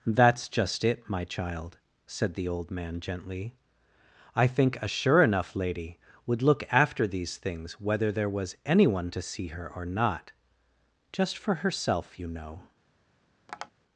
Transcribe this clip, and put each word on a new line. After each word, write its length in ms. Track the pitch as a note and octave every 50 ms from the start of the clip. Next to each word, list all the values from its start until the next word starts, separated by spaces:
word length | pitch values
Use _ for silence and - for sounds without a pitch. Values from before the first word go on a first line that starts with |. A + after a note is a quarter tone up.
| _
"That's 440 | A#2 G#2+ B2 B2 A#2+ B2 - - -
just 340 | - A#2+ G2+ F#2 - - -
it, 240 | A2+ A#2 - -
my 180 | - G2 F2+ F2+
child," 520 | - - - F#2 F2 E2+ E2 D#2+ E2 - _ _ _ _ _ _
said 260 | - - - A#2 F#2+ E2
the 140 | G2 F2+
old 240 | F2 F2 F2 E2+ E2+
man 300 | F2+ F2+ E2+ E2 E2 F2
gently. 520 | F2 - F#2 F2 E2+ F#2 F#2+ F#2 G2 A#2+ _ _ _ _ _ _ _ _ _ _ _ _ _ _ - - _
"I 120 | A#2 B2
think 340 | B2+ B2+ - C3+ B2+ - -
a 60 | -
'sure 360 | G#2 - - - C3 C#3+ F3
enough' 320 | E3 A#2 G2+ F#2+ F2 - -
lady 440 | G2 F#2 F2+ E2+ F2 E2 E2 F2 _ _ _ - _ _
would 160 | - A#2+ A#2
look 220 | B2+ D3 D3 B2+ - -
after 340 | - B2+ D3 C#3+ - - A#2
these 300 | G2+ F#2+ F#2 F2 - -
things 460 | - - F#2+ F2 E2 E2 E2 - -
whether 280 | G2+ G#2 G#2+ G2+ A2 G#2+
there 200 | G2+ G#2+ G#2 G2+
was 260 | G2 G2 F#2+ F2+ - _ _
anyone 460 | C#3 D#3+ G3+ G#3 C3 G2 F#2 F2 F2
to 100 | - F#2
see 280 | - - - - F#2+ E2
her 220 | D2+ F2 E2+ E2
or 140 | - F2+ F2
not; 480 | F2 F2+ G#2 A#2+ A2 E2+ D2 - - _ _ _ _ _ _ _ _ _ _ _ _ _ _ _ _
just 240 | - - F#3+ F3+ -
for 200 | - - A3 F3+
herself, 640 | D3+ - F#3+ - - - - G2+ F2 - - - -
you 100 | F2 E2
know. 420 | E2 D#2+ D#2 D#2 D#2+ F#2+ - _ _ _ _ _ _ _ _ _ _ _ _ _ _ _ _ - - - - - _ _ _ _ _